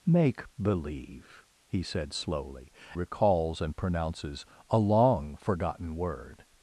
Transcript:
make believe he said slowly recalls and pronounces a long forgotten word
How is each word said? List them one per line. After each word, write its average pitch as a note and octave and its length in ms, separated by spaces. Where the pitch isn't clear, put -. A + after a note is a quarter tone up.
make E3 420
believe D2+ 840
he F#2+ 160
said D2+ 280
slowly C2+ 600
recalls E2+ 680
and D#2 160
pronounces E2 680
a A2+ 80
long G#2 560
forgotten E2 640
word E2+ 480